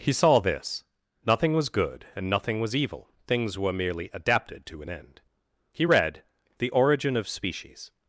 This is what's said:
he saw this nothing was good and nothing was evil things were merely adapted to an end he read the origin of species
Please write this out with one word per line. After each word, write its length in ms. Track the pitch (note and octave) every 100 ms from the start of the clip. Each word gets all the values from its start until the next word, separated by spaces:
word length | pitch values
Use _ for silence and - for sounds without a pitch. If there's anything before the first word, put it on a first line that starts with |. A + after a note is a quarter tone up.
he 120 | -
saw 260 | C3 E3 C3
this 440 | F#2+ C#2 - - _ _ _ _ A2+
nothing 260 | A2+ E3
was 160 | D#3 D3
good 380 | G#2+ D#2 B1+ -
and 120 | - F#2+
nothing 320 | G2+ - A2
was 160 | A2+
evil 340 | C3 C#3 C2+ - _ -
things 320 | A#2+ A2+ F#2+
were 120 | G2
merely 380 | F#2 F2+ E2+ E2
adapted 520 | F#2 A#2+ A#2+ - C#2
to 160 | - D#2
an 80 | D2
end 320 | E2+ - _ _ _ _ _ _
he 120 | -
read 400 | E3 C3+ D#2 - _ _ _ _
the 100 | B2
origin 440 | C3 C3+ D3 C#3+
of 140 | A#2+ G2+
species 640 | - F#2 - C#2+ - - _